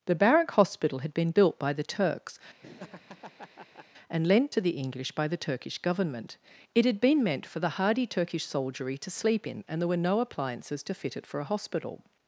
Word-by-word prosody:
The 175 - +3
Barrack 255 - +6
Hospital 155 -9 +3
had 150 +3 -7
been 165 +1 +1
built 180 -1 +5
by 140 0 0
the 150 +1 -4
Turks, 180 -1 -2 1.7
and 165 0 -1
lent 230 +10 +5
to 225 - +1
the 175 -4 0
English 130 -1 -5
by 155 - -1
the 175 +2 -4
Turkish 130 -4 -5
Government; 175 - -3 0.4
it 235 +1 +6
had 245 -5 +2
been 275 +2 +5
meant 200 - -1
for - - -9
the 175 +1 -2
hardy 225 +6 +3
Turkish 175 -5 -2
soldiery 135 -1 -4
to 190 - -9
sleep 220 +3 0
in, - - -8
and 160 0 -5
there 175 - 0
were 180 - +1
no 180 +5 +2
appliances 140 - -5
to 195 - -5
fit 195 0 -7
it - - -9
for - - -6
a 145 - -6
hospital. 210 0 -5
175 Hz, 200 wpm, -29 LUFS, 145-205 Hz, 1.7 s, Barrack